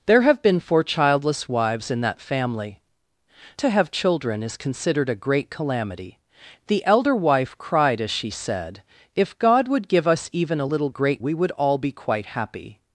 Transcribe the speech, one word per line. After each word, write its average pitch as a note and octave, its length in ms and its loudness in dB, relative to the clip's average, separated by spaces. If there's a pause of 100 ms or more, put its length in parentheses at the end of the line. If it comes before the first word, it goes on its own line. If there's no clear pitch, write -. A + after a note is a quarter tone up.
There A3+ 140 6
have C4+ 200 2
been F#3 180 4
four D#3+ 240 0
childless C#3+ 640 0
wives A2+ 440 -2
in A#2+ 100 -2
that A#2 180 -2
family. A#2 600 -6 (800)
To C#4 120 0
have G3 200 2
children B2+ 540 -2
is A2+ 120 -8
considered C#3+ 540 -2
a A2+ 60 -2
great C#3 340 -2
calamity. G#2+ 680 -6 (500)
The G3+ 160 0
elder B3 320 4
wife C#3 420 2
cried C#3+ 420 2
as G#2+ 120 -4
she - 180 -6
said," F#2+ 540 -8 (320)
If - 240 -2
God A#3+ 260 4
would B3+ 220 -2
give E3+ 180 2
us E3 260 0
even E3 280 -2
a C#3 120 -2
little D3 200 0
great C#3 340 -2
we C#3+ 160 -4
would E3+ 180 -2
all C#3 260 0
be C3+ 140 -4
quite A2 340 -4
happy." G#2+ 560 -8 (120)